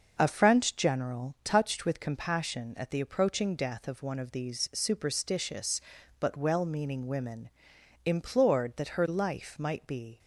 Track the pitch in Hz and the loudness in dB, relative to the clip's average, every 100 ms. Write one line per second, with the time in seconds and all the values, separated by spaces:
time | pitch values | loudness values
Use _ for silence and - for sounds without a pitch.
0 | _ - 151 - 208 240 - - 165 131 | _ 2 2 6 8 8 4 0 0 2
1 | 127 123 127 - - 208 220 - 170 160 | -2 -6 -8 -8 2 4 4 -2 -2 -2
2 | - 143 - 170 156 127 117 - 127 139 | -4 -4 -2 -2 -2 -6 -8 -8 -4 -4
3 | 139 - 190 - 202 170 131 113 - 131 | -2 2 2 2 -2 0 -2 -4 -8 -6
4 | 139 135 123 127 123 120 - - - 208 | -6 -4 -4 -6 -6 -4 -4 -2 -2 0
5 | 151 - - 185 - - - - - - | 0 -2 -2 -4 -4 -6 -4 -6 -8 -20
6 | - _ 139 143 147 170 175 151 143 131 | -20 _ -4 0 2 2 0 -2 -2 -4
7 | 127 139 123 113 117 _ - - - _ | -4 -4 -4 -8 -14 _ -20 -20 -20 _
8 | 170 170 - 247 262 135 120 - 147 - | -2 -2 0 4 6 6 2 -4 -4 0
9 | 165 175 202 143 - - 151 156 - 131 | 0 2 -2 -4 -10 -6 -4 -4 -6 -8
10 | 113 117 | -8 -16